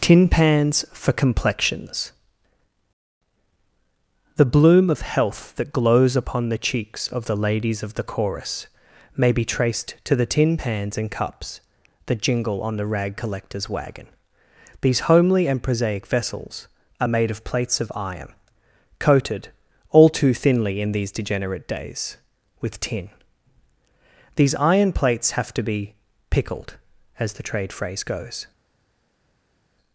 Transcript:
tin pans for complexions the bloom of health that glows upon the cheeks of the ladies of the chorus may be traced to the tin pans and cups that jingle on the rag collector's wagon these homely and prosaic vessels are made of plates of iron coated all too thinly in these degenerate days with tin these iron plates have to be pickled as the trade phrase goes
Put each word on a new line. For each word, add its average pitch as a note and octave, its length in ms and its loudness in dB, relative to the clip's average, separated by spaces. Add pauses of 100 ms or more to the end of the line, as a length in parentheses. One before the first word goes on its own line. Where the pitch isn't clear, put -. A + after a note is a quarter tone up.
tin F3 280 8
pans D3+ 640 2
for - 200 -2
complexions - 1000 -2 (2250)
the C#3 140 8
bloom E3 400 8
of D#3 120 -2
health - 560 -4
that - 140 -6
glows B2 440 4
upon A#2+ 340 -2
the A2+ 80 -2
cheeks - 500 -6
of B2 180 -8
the G#2+ 120 -2
ladies G#2+ 460 -2
of G#2 100 -10
the A2+ 100 -6
chorus - 640 -6 (500)
may B2 160 2
be A#2 140 0
traced - 480 -4 (120)
to C#3+ 100 2
the A#2+ 100 0
tin D#3 320 2
pans G#2 420 -4
and A2 140 -4
cups - 480 -8 (460)
that A#2+ 160 -2
jingle A2+ 400 -2
on A2 160 -4
the G#2 80 -2
rag G2+ 320 -4
collector's G2+ 500 -8
wagon D#2+ 400 -8 (720)
these B2+ 220 0
homely F3 460 4
and C3 140 -2
prosaic A2+ 460 -2
vessels - 600 -6 (320)
are B2 80 0
made A#2 240 0
of G#2 120 -10
plates - 360 -4
of A2 160 -4
iron F#2+ 360 -8 (680)
coated C3+ 480 2 (420)
all D#3+ 200 10
too C3 260 2
thinly A2 440 0
in G#2 120 -2
these G2+ 200 -2
degenerate G2 560 -4
days E2+ 500 -10 (440)
with - 180 -6
tin G#2 300 -8 (1300)
these C#3+ 180 2
iron F#3 400 2
plates B2 400 0
have - 220 -6
to A#2 80 -2
be G#2 320 -4 (360)
pickled - 460 -2 (420)
as A2 140 -4
the - 120 -16
trade G2 280 -6
phrase F#2+ 320 -8
goes - 420 -8 (1500)